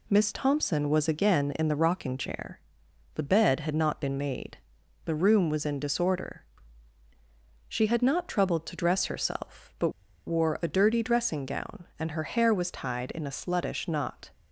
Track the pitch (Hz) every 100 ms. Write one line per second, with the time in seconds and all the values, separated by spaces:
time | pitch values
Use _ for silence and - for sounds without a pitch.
0 | - 202 214 - 254 302 - 151 147 151
1 | 151 156 208 160 143 - 160 147 165 180
2 | - 131 - - - - _ _ _ _
3 | - - 143 196 185 135 147 151 156 -
4 | 139 139 143 131 - - _ _ _ _
5 | - 156 190 220 165 151 151 143 143 -
6 | 175 185 - - _ - - - - _
7 | - - _ _ _ _ - - 208 233
8 | 247 311 - - 190 165 - - 170 185
9 | - - - - - - - _ - -
10 | _ - - 165 160 151 165 185 208 233
11 | 226 240 - 147 135 117 - - - -
12 | 160 156 156 - 233 202 175 - 131 123
13 | 131 175 147 - - 175 127 131 - 156
14 | 131 - - _ _